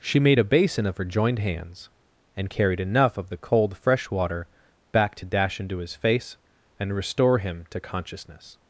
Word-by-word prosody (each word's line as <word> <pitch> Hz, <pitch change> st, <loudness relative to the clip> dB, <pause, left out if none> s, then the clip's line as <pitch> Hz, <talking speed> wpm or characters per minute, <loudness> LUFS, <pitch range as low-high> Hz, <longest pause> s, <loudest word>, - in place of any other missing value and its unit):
She 145 Hz, -, +3 dB
made 140 Hz, -2 st, +6 dB
a 115 Hz, -, +5 dB
basin 145 Hz, -, +3 dB
of 95 Hz, -2 st, -3 dB
her 95 Hz, -, -4 dB
joined 110 Hz, +6 st, 0 dB
hands, 90 Hz, -2 st, -6 dB, 0.4 s
and 95 Hz, 0 st, -6 dB
carried 95 Hz, -2 st, +1 dB
enough 110 Hz, +5 st, +3 dB
of 95 Hz, -2 st, -8 dB
the 90 Hz, -, -7 dB
cold 105 Hz, -1 st, +1 dB
fresh 130 Hz, +4 st, +1 dB
water 85 Hz, -3 st, -3 dB, 0.4 s
back 105 Hz, -2 st, +3 dB
to 95 Hz, -, -13 dB
dash 95 Hz, +1 st, 0 dB
into 95 Hz, -1 st, -6 dB
his 85 Hz, -1 st, -8 dB
face 115 Hz, +4 st, 0 dB, 0.4 s
and 100 Hz, 0 st, -4 dB
restore 125 Hz, +6 st, +3 dB
him 85 Hz, -5 st, -7 dB
to -, -, -7 dB
consciousness. -, -, -11 dB
100 Hz, 185 wpm, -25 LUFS, 95-115 Hz, 0.4 s, made